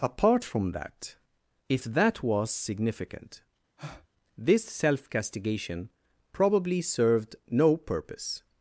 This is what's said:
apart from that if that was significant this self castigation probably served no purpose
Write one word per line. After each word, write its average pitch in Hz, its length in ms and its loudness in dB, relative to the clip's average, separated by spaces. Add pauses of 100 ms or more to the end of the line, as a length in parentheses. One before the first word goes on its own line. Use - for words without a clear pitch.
apart 220 400 4
from 95 280 -2
that - 440 -10 (520)
if 131 160 -2
that 175 400 0
was 110 300 0
significant 98 880 -6 (960)
this 175 260 4
self - 460 -2
castigation 104 800 -4 (420)
probably 185 500 2
served 117 540 2 (160)
no 151 260 4
purpose - 680 -8 (180)